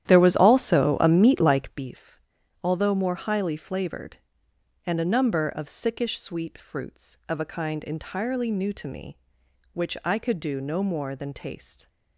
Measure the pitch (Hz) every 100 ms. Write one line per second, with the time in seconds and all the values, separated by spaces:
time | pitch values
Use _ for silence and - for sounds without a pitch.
0 | - 180 180 175 190 254 - 160 147 139
1 | 160 170 226 - 160 139 - - 131 -
2 | - _ _ _ _ _ 180 180 202 196
3 | 185 180 - 214 185 156 - 190 185 -
4 | - - _ _ _ _ _ _ - 165
5 | 170 233 262 175 156 - 147 - 226 226
6 | 240 - - 170 165 - - 143 - -
7 | - - - 156 156 - 156 156 147 156
8 | - 185 233 254 240 202 196 196 139 73
9 | 143 - _ _ _ _ _ 170 170 -
10 | 165 214 - 185 151 135 139 170 196 165
11 | 135 135 143 139 139 - - - - _
12 | _